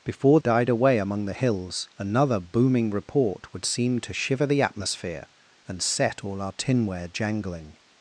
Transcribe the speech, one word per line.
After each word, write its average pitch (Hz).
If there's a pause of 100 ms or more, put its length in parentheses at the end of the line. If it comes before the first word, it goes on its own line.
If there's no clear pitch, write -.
Before 139
died 120
away 123
among 101
the 95
hills 92
another 110
booming 113
report 101
would 92
seem 123
to -
shiver 135
the 139
atmosphere 92 (400)
and 92
set -
all 98
our 98
tinware 101
jangling. 92 (260)